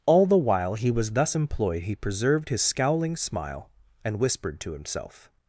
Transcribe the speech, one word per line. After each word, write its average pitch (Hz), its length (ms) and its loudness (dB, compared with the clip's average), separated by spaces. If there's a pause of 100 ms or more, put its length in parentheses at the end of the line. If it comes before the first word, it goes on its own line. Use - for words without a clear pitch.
All 175 180 8
the 190 120 4
while 98 360 2
he 110 160 0
was 113 220 0
thus 139 260 0
employed 101 480 0
he 104 100 -4
preserved 123 560 -2
his 113 120 -2
scowling 160 560 0
smile, 73 520 -8 (320)
and 104 180 -4
whispered 117 420 -2
to 87 100 -6
himself. - 580 -10 (200)